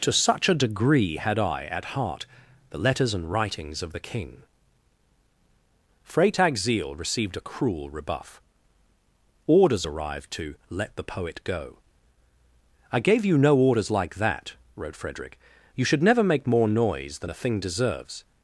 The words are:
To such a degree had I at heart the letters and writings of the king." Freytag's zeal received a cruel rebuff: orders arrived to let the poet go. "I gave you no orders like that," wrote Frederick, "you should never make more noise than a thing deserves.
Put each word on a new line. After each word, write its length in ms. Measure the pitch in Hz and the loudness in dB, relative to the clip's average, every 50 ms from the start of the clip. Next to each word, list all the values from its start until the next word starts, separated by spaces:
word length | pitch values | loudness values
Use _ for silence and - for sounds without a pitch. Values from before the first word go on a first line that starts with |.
To 100 | - 147 | 0 2
such 380 | - - - - 220 - - - | 2 2 2 2 2 2 2 2
a 60 | 185 | 2
degree 600 | 143 131 113 104 98 110 135 156 139 104 82 78 | 2 2 0 0 0 2 4 4 4 2 2 -2
had 200 | 78 - 110 104 | -4 -2 -2 0
I 280 | 110 104 87 76 67 71 | 0 0 0 -2 -4 -6
at 200 | 78 85 90 - | -6 -8 -8 -8
heart 400 | - - 135 123 95 73 - - _ - - - _ - _ _ _ | -6 -4 -4 -4 -4 -4 -8 -12 _ -20 -20 -20 _ -20 _ _ _
the 80 | - - | -8 0
letters 340 | - 127 135 - 135 117 104 | 0 0 2 2 0 0 0
and 180 | 90 82 80 | -4 -4 -2
writings 520 | 90 110 110 98 - - 80 73 78 - 90 | -2 -2 -2 -2 -4 -10 -10 -10 -8 -8 -10
of 100 | 80 | -8
the 80 | - - | -10 -12
king." 440 | - - - 113 85 62 62 65 - _ _ _ _ _ _ _ _ _ _ _ _ _ _ _ _ _ _ _ _ _ _ _ _ _ _ _ _ _ _ _ _ | -12 -8 -8 -8 -8 -8 -14 -20 -20 _ _ _ _ _ _ _ _ _ _ _ _ _ _ _ _ _ _ _ _ _ _ _ _ _ _ _ _ _ _ _ _
Freytag's 560 | - - 156 175 208 202 - 185 170 139 104 | -4 2 2 2 4 4 4 2 2 2 0
zeal 340 | 90 120 117 101 76 69 71 | 0 0 0 0 0 -4 -8
received 400 | 76 85 - - 131 110 95 90 | -8 -6 -4 -2 -2 -2 -2 -4
a 60 | - | -10
cruel 480 | - - - - 151 123 90 76 71 71 | -12 -12 -6 -2 -2 -2 -2 -2 -8 -8
rebuff: 520 | 73 76 73 - 78 64 - - - - _ _ _ _ _ _ _ _ _ _ _ _ _ _ _ _ _ _ _ _ _ | -10 -10 -6 -6 -6 -6 -8 -16 -20 -20 _ _ _ _ _ _ _ _ _ _ _ _ _ _ _ _ _ _ _ _ _
orders 400 | - 151 190 190 160 120 92 82 | 6 6 6 8 6 4 0 -2
arrived 460 | 80 73 78 76 76 71 71 - _ - | -6 -6 -6 -6 -6 -8 -8 -10 _ -10
to 200 | - 85 73 - - _ _ | -8 -8 -10 -10 -14 _ _
let 260 | - 92 104 - - | -6 -6 -6 -6 -6
the 60 | - 85 | -12 -12
poet 380 | - - - 90 82 - - _ | -8 -8 -6 -6 -6 -8 -8 _
go. 360 | - 95 82 69 60 - _ _ _ _ _ _ _ _ _ _ _ _ _ _ _ _ _ _ _ _ _ _ _ | -6 -6 -4 -6 -10 -16 _ _ _ _ _ _ _ _ _ _ _ _ _ _ _ _ _ _ _ _ _ _ _
"I 80 | - 123 | -4 0
gave 260 | 113 185 220 240 202 | 4 4 2 4 4
you 140 | 196 170 139 | 4 4 6
no 180 | 135 147 147 | 6 6 6
orders 320 | 131 131 131 123 113 95 - | 6 6 4 4 2 0 0
like 280 | 107 98 90 - - | 0 -2 -2 -4 -4
that," 360 | 87 104 110 78 - _ - - _ _ _ _ | -2 0 0 0 -2 _ -16 -18 _ _ _ _
wrote 200 | - 80 76 78 | -10 -10 -10 -10
Frederick, 440 | - - 78 69 69 65 65 - _ _ _ _ _ _ _ _ | -10 -10 -10 -10 -10 -12 -14 -16 _ _ _ _ _ _ _ _
"you 80 | - 123 | -4 0
should 200 | - 160 143 160 | 0 2 4 4
never 200 | 208 240 240 214 | 4 4 4 4
make 220 | 185 156 135 - | 2 2 0 2
more 240 | 123 117 117 113 107 | 2 4 4 4 4
noise 480 | 107 113 117 104 85 67 69 71 76 | 4 2 2 2 0 -2 -6 -10 -10
than 140 | - - 95 | -10 -8 -10
a 60 | 80 | -8
thing 260 | - - 127 113 101 | -6 -4 -2 -2 -2
deserves. 640 | 92 92 85 92 127 117 82 65 64 - - - _ _ _ _ | -4 -4 -4 -2 -2 -2 -2 -4 -10 -14 -16 -18 _ _ _ _